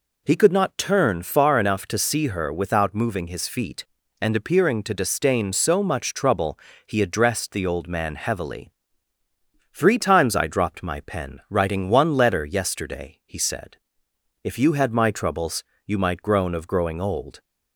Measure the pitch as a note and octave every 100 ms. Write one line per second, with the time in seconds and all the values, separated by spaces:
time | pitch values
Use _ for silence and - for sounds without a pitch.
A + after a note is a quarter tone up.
0 | _ _ - E3+ G#3 F#3+ F#3+ - - G3
1 | C3+ F2 F2+ D3 C#3+ C3+ G2+ F#2+ - G#2+
2 | - D3+ C#3+ F#2 D2+ D#2+ F#2+ G#2+ G2+ G#2
3 | A#2 G2 E2+ F2+ - - F#2 - - _
4 | _ _ A2 A2 - F3+ F3 A2+ - G2
5 | F#2 - C#3 B2 G2 F#2 - F#3 G3+ B2+
6 | - - C3+ G#2+ D#2 - - - _ G#2+
7 | F#2+ G#2 A#2 A2+ - G#2+ F2+ F2 E2 F2
8 | D#2+ D2 - G2 D2+ A1+ - _ _ _
9 | _ _ _ _ _ _ _ - D#3+ -
10 | - F#3+ C3 G2 D#2 - F2 - F2 D2
11 | - F2 C#2 C2+ _ G2+ G2 G2 F#2 A#2+
12 | D#3+ C#3 A#2+ F2+ D2 F#2+ F2+ - C#2+ C#2+
13 | C#2 _ _ - - - - _ _ _
14 | _ _ _ _ G#2 - C#3+ C#3+ C3 A2+
15 | A2+ G#2+ F2 D#2 E2 - _ _ - G2+
16 | F#2 F2 - G#2 F2+ E2+ D#2+ F#2+ E2+ D#2+
17 | G2+ D#2 C#2 - _ _ _